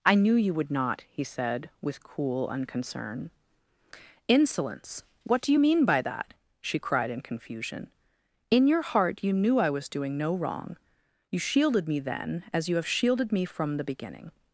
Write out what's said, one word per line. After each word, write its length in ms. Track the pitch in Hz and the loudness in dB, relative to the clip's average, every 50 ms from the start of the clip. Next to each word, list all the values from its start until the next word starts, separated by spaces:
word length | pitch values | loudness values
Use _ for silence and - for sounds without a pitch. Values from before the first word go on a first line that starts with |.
| _ | _
"I 100 | 185 202 | 6 6
knew 200 | 202 202 214 233 | 6 6 4 4
you 180 | 233 214 196 165 | 4 2 2 0
would 180 | 156 151 143 | -2 -2 0
not," 340 | 143 139 131 123 110 - - _ | 0 0 0 0 -2 -4 -8 _
he 140 | _ - 139 | _ -6 -6
said, 460 | - - - 123 117 120 123 - - _ _ | -6 -4 -4 -2 -2 -2 -4 -6 -12 _ _
with 220 | - 147 139 - _ | -6 -6 -6 -6 _
cool 440 | - - - 143 131 123 131 127 | -14 -6 -4 -4 -2 -2 -2 -4
unconcern. 800 | - 123 135 131 - - 123 123 - - 123 113 110 107 147 - 170 _ _ _ _ _ _ _ _ _ _ _ _ - - - - _ _ _ | -4 -4 -4 -6 -4 -6 -6 -6 -6 -8 -8 -8 -8 -8 -8 -10 -12 _ _ _ _ _ _ _ _ _ _ _ _ -20 -20 -20 -20 _ _ _
"Insolence! 760 | - 233 277 302 277 - - 143 117 69 67 - - - - _ _ _ _ _ | 4 6 6 6 4 2 -2 -4 -4 -6 -10 -14 -16 -16 -16 _ _ _ _ _
What 180 | - 233 254 | 0 0 0
do 100 | - - | 4 2
you 80 | 285 | 4
mean 260 | 311 285 302 330 339 277 | 6 6 6 6 4 4
by 160 | - - 135 | 4 4 2
that?" 320 | - 123 120 113 - _ - _ _ _ _ _ | 0 -2 -6 -6 -10 _ -14 _ _ _ _ _
she 180 | - - - 151 | -8 -6 -6 -4
cried 300 | - - 143 131 113 120 | -2 0 -2 0 0 -2
in 120 | 120 120 | -6 -8
confusion. 680 | - - 120 113 - - 117 113 110 - - - - - _ _ _ _ _ _ _ _ _ _ _ _ | -8 -8 -10 -10 -8 -10 -10 -10 -8 -8 -10 -10 -12 -14 _ _ _ _ _ _ _ _ _ _ _ _
"In 180 | 233 254 262 | 4 6 6
your 140 | 277 311 339 | 6 4 2
heart 400 | 302 - - 220 185 175 - - | 0 0 2 2 2 2 -2 -2
you 120 | - 196 190 | -2 0 0
knew 240 | 190 196 226 262 254 | 2 2 2 2 2
I 100 | 185 156 | 2 2
was 180 | 143 143 147 | 0 -2 -6
doing 280 | - - 147 139 139 139 | -6 -6 -4 -4 -4 -4
no 180 | 143 151 160 180 | -4 -2 -2 -2
wrong. 440 | 185 160 127 78 - - - 170 _ _ _ _ _ _ _ _ _ _ _ | -2 -4 -4 -6 -8 -10 -12 -14 _ _ _ _ _ _ _ _ _ _ _
You 80 | - | -6
shielded 500 | 180 - - - 277 294 311 247 202 160 | -4 -4 0 2 2 2 4 2 0 0
me 120 | 156 151 143 | 0 -4 -4
then 440 | 135 135 - - - 160 160 170 - - - | -2 -4 -6 -6 -6 -6 -6 -6 -6 -4 -4
as 140 | 165 160 | -4 -2
you 80 | 170 175 | 0 -2
have 120 | 170 160 | -2 -2
shielded 440 | - - - - 240 254 240 262 214 | -2 -2 0 2 2 2 0 0 0
me 140 | 214 185 180 | 0 -2 -2
from 320 | - - - 156 147 147 | -2 -2 -4 -2 -2 -2
the 60 | 143 143 | -2 -4
beginning." 480 | 143 135 - - 98 67 - - 165 _ _ _ _ | -4 -6 -8 -10 -12 -12 -14 -16 -18 _ _ _ _